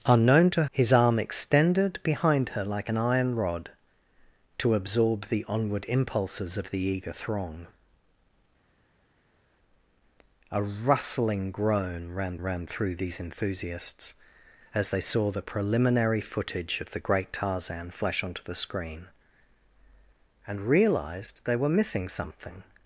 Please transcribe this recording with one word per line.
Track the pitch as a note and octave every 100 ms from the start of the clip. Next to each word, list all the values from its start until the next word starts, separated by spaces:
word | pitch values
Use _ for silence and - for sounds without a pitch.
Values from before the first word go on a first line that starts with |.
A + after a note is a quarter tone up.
Unknown | - A#2+ A#2 D3 F3+
to | F3 D3
his | - A#2
arm | B2 A#2+ A#2
extended | - - - C#3+ E3 F3+ G3 F#3
behind | - D3 E3 C#3+ B2
her | -
like | G2 G#2 -
an | A2
iron | A#2 B2+ B2+ A#2
rod | F#2 E2+ E2 _ _ _ _ _ - _ _ -
to | A#2+
absorb | G#2+ F#2+ A2 A2+ A2 -
the | A2 -
onward | A2 G#2+ G2+ -
impulses | B2+ B2+ A2 F#2+ - F2+ F#2+
of | F#2
the | F#2+
eager | F#2+ F#2+ E2+
throng. | - - G#2 F2 D#2+ E2+ _ _ _ _ _ _ _ _ _ _ _ _ _ _ _ _ _ _ _ _ _ _ _ _ _ _ _ _
A | G#2
rustling | G2+ G2+ A#2+ C3+ - - A2+ G2+ F#2+
groan | F#2 G#2+ G#2 F#2 E2+ E2+
ran | F2+ F#2 F2
ran | F#2 F2 E2+
through | - G2+ F2
these | F#2 -
enthusiasts | E2+ - G2+ F#2 F2 F2 - - - - - _ - - -
as | G#2+ G2
they | F#2+
saw | - A#2 G#2
the | F#2+
preliminary | - G#2+ G2+ A2+ B2 B2 A2+ A2
footage | - - - F#2 F2 -
of | -
the | -
great | - F#2+ F#2+
Tarzan | - G2 F#2 - E2+ F2
flash | - G2 -
onto | F#2 F2
the | - F2
screen, | - G2 E2 D#2+ F2+ _ _ _ _ _ _ _ - - _ _ _ _ -
and | G2+ G#2
realized | D#3 A3 C3 D2 F2 - -
they | - A#2+
were | C#3+
missing | F3 G#3+ G2 F#2
something. | - F#2 - - F2+ - _